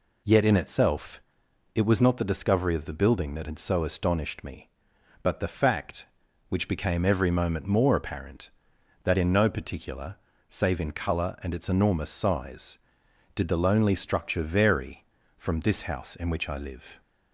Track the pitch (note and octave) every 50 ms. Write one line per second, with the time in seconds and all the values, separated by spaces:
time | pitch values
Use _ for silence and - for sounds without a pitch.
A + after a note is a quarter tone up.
0 | _ _ _ _ _ G2+ G#2+ G#2+ G#2 G#2+ G#2 F#2 - - - - B2 F2+ D2+ -
1 | - - - - _ _ _ _ _ _ _ _ _ _ _ A2 G#2 G#2+ A2+ F#2+
2 | B2 B2+ B2+ - A2+ F#2+ F#2+ - - - G2 F2+ F2+ F2+ E2+ D#2+ D2 D#2+ D#2 D#2+
3 | G2 G#2+ A#2+ F#2 D#2+ C#2+ C#2+ D2+ E2 - D#2+ - - - G2 F2 D#2+ D2 - -
4 | - F#2 F2 D#2+ D2 - - - - C#2+ B1+ - - _ _ _ _ _ _ _
5 | _ _ _ _ _ F2+ E2+ - G2 F#2+ - - - C3 G#2+ D2+ - - - -
6 | - _ _ _ _ _ _ _ _ _ F#2+ F2+ - - G2 - - G2 F2 E2+
7 | F2 F#2+ G2+ F2+ F#2+ F2+ F2 F2 F2 E2+ E2 D#2 C#2 G2 G2+ G#2+ B2+ C#3+ A2 -
8 | - - - C#2 C2+ C#2+ C2+ - - - _ _ _ _ _ _ _ _ _ _
9 | _ F#2 F2+ F#2 F2 F2+ F#2 G2+ G#2+ A2 - G#2+ F2+ - - D#2 - - C2 C2+
10 | C#2 E2+ G2 _ _ _ _ _ _ _ - - G#2 F#2 F#2 E2 F2 F2+ - -
11 | - - F2 E2+ F2 F#2 - - - F#2 E2 E2+ - - F#2 F#2+ G2+ G#2+ F#2+ D#2
12 | D2+ - - - - G2+ E2+ C2+ B1+ C2+ B1 - - - - _ _ _ _ _
13 | _ _ _ _ _ _ _ - F#2+ E2 F#2 E2+ F2 F#2 G#2 G#2+ A2 G#2 G2 -
14 | - - - F2 - - - F2 D#2+ D#2 E2 G2+ G#2+ G#2+ F2+ C#2 B1+ C2+ C#2 -
15 | _ _ _ _ _ _ _ _ - - E2+ D#2+ D#2 G#2+ G2 - - - D2+ C2
16 | - - - - E2 E2 E2 D#2 - - D2 C#2 C#2+ C#2 C2 C#2 - - - -
17 | _ _ _ _ _ _